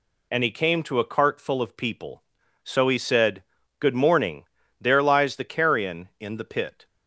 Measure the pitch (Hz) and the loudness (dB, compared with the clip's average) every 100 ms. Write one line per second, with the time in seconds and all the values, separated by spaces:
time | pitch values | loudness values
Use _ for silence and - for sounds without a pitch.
0 | _ _ _ 123 120 - 160 170 160 127 | _ _ _ -2 -2 -2 -2 -2 -2 -2
1 | 113 - 143 - - 131 117 - 120 - | -2 2 0 0 -6 -4 -4 -6 -10 -8
2 | 76 64 _ _ _ _ - 135 131 123 | -14 -16 _ _ _ _ -4 0 2 0
3 | - 120 110 95 _ _ _ _ 143 123 | 2 4 4 0 _ _ _ _ 0 2
4 | 147 165 98 73 _ _ _ _ 120 139 | 4 4 0 -6 _ _ _ _ 0 2
5 | 143 143 143 - 127 - 160 135 95 85 | 4 2 2 -4 -10 -2 0 0 -2 -8
6 | 90 _ 104 110 110 110 85 _ - _ | -14 _ -10 -10 -6 -6 -6 _ -20 _